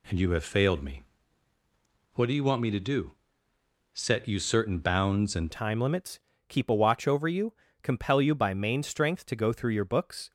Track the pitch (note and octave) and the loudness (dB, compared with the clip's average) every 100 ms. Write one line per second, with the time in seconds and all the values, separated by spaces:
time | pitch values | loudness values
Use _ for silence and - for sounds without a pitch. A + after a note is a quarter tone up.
0 | - F2+ F#2 E2+ - G2+ G2 E2 C#2 C2+ | -4 0 2 0 0 2 4 2 -6 -12
1 | - _ _ _ _ _ _ _ _ _ | -18 _ _ _ _ _ _ _ _ _
2 | _ - A#2+ C#3+ C3+ C3 A#2 G2+ F#2+ C#3 | _ -2 0 2 0 0 0 -2 -2 -4
3 | - _ _ _ _ _ _ _ _ - | -4 _ _ _ _ _ _ _ _ -10
4 | - A2+ - G2 - A2+ A2 F2+ E2+ F#2 | -2 -2 0 -4 2 0 2 0 2 2
5 | G2 G2 G2+ F2 E2 - A2 A2 C3 F3 | 2 2 0 -2 -4 -6 -6 -2 -2 -2
6 | - - _ _ _ C#3 B2+ G#2+ G#2+ A#2 | -6 -18 _ _ _ -4 0 4 4 4
7 | - C#3+ D#3+ F3+ A3 _ _ _ - B2 | 0 0 -2 -2 -4 _ _ _ -4 -4
8 | - C#3 C#3+ D3 G#2 F#2+ G#2 C3 C#3+ - | 2 4 4 2 0 0 0 -2 -4 -2
9 | D3+ F#3 - A2+ A2 A2 A#2+ G#2+ G2 B2+ | -2 -2 -6 -2 0 0 -2 -2 0 -2
10 | - - - | -2 -14 -14